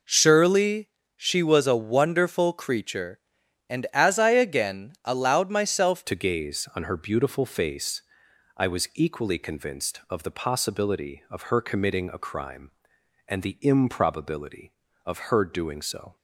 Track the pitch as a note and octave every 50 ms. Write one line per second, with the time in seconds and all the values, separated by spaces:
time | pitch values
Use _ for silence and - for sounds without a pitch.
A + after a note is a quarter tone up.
0 | _ - - - - D#3+ D#3 D#3 E3+ F3+ G3 G3 G#3 G#3 G#3 G#3+ G#3 _ _ _
1 | _ _ _ _ - - - F3+ E3+ D#3 D#3 D3 C3 C#3 B2 A#2 A2 A2 A#2 C#3
2 | D3 E3 E3+ E3+ F3+ E3+ - - F3 F3 E3+ - - - B2+ A2 F#2+ - - G2
3 | F2+ F2 G2 _ _ _ _ _ _ _ _ _ _ _ B2 B2+ A#2+ - - C#3
4 | D#3 F#3 F#3 A3+ A3 A3+ A#3+ B3 B3 G3 D3 B2+ G#2 G2 F#2+ G2 G2 B2 - _
5 | _ A#2+ B2+ B2+ C3 B2+ C#3 E3 F#3+ F#3 G#3 G#3 G#3 G3+ - - F#3+ F3+ F3+ F3+
6 | - - - F2 - F#2 F2 E2 D2+ D2 D2 - - - - F#2 D#2+ - F#2 E2
7 | - F#2+ G#2 A#2+ C#3 C3 - - C3 - - - F2+ D2+ C#2 C#2+ - - - -
8 | _ _ _ _ _ _ _ _ _ _ _ - F#2 F#2+ F2 F2+ - - _ -
9 | D#3+ E3+ - - A#2+ G2+ F2+ D#2+ - - D#2+ D2 - D2+ C#2 C#2 - - - -
10 | _ _ F#2 E2 - F2+ - - - B2 B2+ B2 - A#2 G2+ G#2 G#2 G2+ G2 E2
11 | D2+ C#2 C#2 - _ _ - F2 - - A#2 A#2+ - - - G2+ G2 G2 F#2+ F#2+
12 | F2+ F2+ - - - - - D2+ C#2 C2+ C2 C2 C#2 C#2 _ _ _ _ _ _
13 | _ _ _ _ _ - G2+ F#2+ F#2 G2 F#2+ _ - C#3+ C#3 C3+ C3 A#2+ - -
14 | F2+ E2 D2+ D#2+ C#2+ - D#2 D2 D2 D2 - - - - _ _ _ _ _ _
15 | _ F2 F2 - - - B2 A2 G2 E2+ - F2 E2+ D#2 D2 D2+ - - - D2+
16 | - F#2 _ _